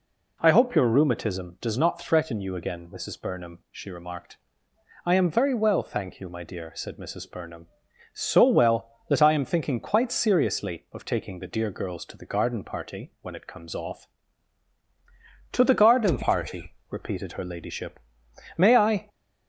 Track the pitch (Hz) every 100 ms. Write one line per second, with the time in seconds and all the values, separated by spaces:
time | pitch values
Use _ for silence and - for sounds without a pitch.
0 | _ _ _ _ 165 165 254 160 123 120
1 | 151 113 110 92 90 87 113 107 165 -
2 | - 160 151 107 95 90 85 87 87 95
3 | - - 104 92 87 87 _ - 101 87
4 | 87 87 _ - _ _ _ _ _ -
5 | - 185 180 226 277 247 214 175 - -
6 | 95 - 92 87 90 90 82 - - 87
7 | 92 92 - 90 85 85 85 _ _ _
8 | - - - 175 262 180 117 113 - _
9 | _ 143 151 151 131 170 147 123 - 220
10 | 247 - 226 180 113 - 98 85 _ -
11 | - 113 - 92 90 110 110 - 95 87
12 | - - - 101 120 120 - 87 - 98
13 | 135 _ 92 85 - 87 85 87 85 -
14 | _ _ _ _ _ _ _ _ _ _
15 | _ _ - - _ - 247 226 214 254
16 | 214 135 - 92 85 90 - - _ 104
17 | - 95 95 - 90 87 85 - 87 -
18 | _ _ _ - - - 190 240 214 214
19 | - _ _ _